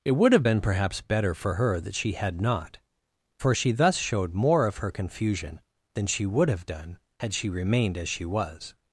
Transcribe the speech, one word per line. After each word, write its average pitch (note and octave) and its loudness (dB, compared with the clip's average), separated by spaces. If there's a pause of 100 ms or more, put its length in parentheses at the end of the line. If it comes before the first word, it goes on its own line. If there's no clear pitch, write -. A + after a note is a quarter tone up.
It C#3 0
would A3+ 6
have E3+ 6
been A2 4
perhaps G2 0
better G#2 0
for F#2 -2
her F#2+ 0
that - -10
she G#2+ -2
had F#2 -4
not, G2+ -2 (600)
for C3 2
she - 0
thus D#3 4
showed F#2 -2
more B2+ 4
of G2+ -4
her G2+ -4
confusion F2+ -4 (340)
than G2+ -2
she - -2
would B2+ 2
have F#2 -4
done E2 -12 (200)
had A2 -6
she - -4
remained F#2+ 0
as E2+ -6
she - -8
was. F#2+ -6 (180)